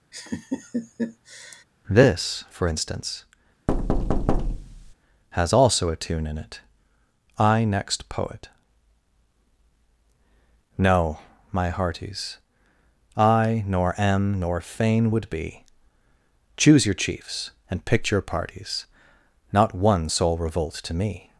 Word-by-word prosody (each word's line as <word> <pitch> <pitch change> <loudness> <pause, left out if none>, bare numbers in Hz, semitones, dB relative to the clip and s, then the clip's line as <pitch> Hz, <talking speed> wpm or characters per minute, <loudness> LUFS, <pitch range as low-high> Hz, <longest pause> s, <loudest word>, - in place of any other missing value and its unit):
This, - - +5
for 90 - -3
instance, 80 -1 -4 2.1
has 85 -2 0
also 120 -9 +6
a 80 - -4
tune 80 -1 -4
in 75 0 -7
it 75 - -13 0.8
"I 110 +1 +4
'next 100 -2 -2
poet.' - - -8 2.3
No, 90 -5 +3 0.3
my 90 -2 -1
hearties, 90 +1 -5 0.8
I 110 0 +4
nor 90 -2 +1
am, 100 -1 +1
nor 85 0 -2
fain 110 +4 +1
would 110 -1 -1
be! 80 0 -8 0.9
Choose 150 -4 +9
your 100 -2 +1
chiefs - - -4 0.2
and - - -6
pick - - +1
your - - +2
parties, - - -6 0.7
Not 105 0 +4
one 90 -4 +2
soul 85 -1 +2
revolt 85 0 -4
to 85 - -7
me! 100 +3 -4
95 Hz, 100 wpm, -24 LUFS, 85-110 Hz, 2.3 s, Choose